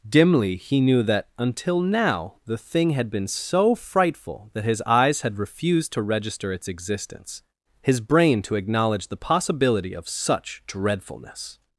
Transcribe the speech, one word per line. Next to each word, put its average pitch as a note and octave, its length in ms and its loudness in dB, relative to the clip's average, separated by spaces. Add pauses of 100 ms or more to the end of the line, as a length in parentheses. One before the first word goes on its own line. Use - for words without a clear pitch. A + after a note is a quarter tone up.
Dimly C#3 480 6
he C#3 260 0
knew C3 220 4
that G#2 240 0 (100)
until B2+ 420 -2
now F3+ 540 -2 (120)
the A2+ 120 -6
thing E3 340 0
had A#2+ 180 -2
been G2 180 -4
so G#3 460 0
frightful E3+ 800 -2
that G#2+ 100 -4
his A2+ 220 0
eyes B2+ 360 4
had G#2+ 160 -4
refused D#3+ 540 -2
to A#2 100 -2
register G#2 500 -4
its - 160 -8
existence, F#2 760 -10 (400)
his C3 180 2
brain C#3+ 440 4
to G#2+ 120 -2
acknowledge G#2+ 520 0
the G2 100 -10
possibility B2+ 760 0
of F2 140 -12
such - 580 -4
dreadfulness. F#2+ 920 -6 (180)